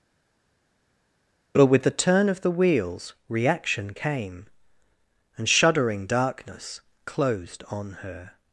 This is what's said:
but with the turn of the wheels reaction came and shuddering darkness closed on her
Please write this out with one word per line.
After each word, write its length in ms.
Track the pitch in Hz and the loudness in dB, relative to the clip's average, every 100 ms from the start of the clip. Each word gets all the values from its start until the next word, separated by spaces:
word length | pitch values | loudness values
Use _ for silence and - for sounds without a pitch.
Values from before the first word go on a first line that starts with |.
| _ _ _ _ _ _ _ _ _ _ _ _ _ _ _ 139 | _ _ _ _ _ _ _ _ _ _ _ _ _ _ _ 6
but 160 | 135 | 8
with 120 | 131 | 6
the 140 | 139 - | 4 0
turn 300 | 185 185 202 | 2 4 2
of 140 | 185 | 0
the 80 | 180 | -2
wheels 640 | 175 180 139 90 90 - - _ | 2 2 2 0 -8 -14 -20 _
reaction 640 | 113 123 170 - - 101 | 0 0 0 -4 -6 -6
came 560 | 101 151 143 98 87 101 _ _ _ _ _ _ _ _ - | -6 -4 -4 -6 -12 -20 _ _ _ _ _ _ _ _ -8
and 100 | 113 | 0
shuddering 600 | - 165 160 120 101 98 | 4 4 4 0 -2 -2
darkness 720 | 120 131 - - 92 - - _ _ - | -2 -2 -6 -16 -16 -14 -16 _ _ -10
closed 560 | - 135 104 85 - - | -2 -2 -2 -8 -18 -10
on 280 | 104 101 95 | -10 -8 -12
her 320 | 98 87 87 _ _ | -14 -14 -16 _ _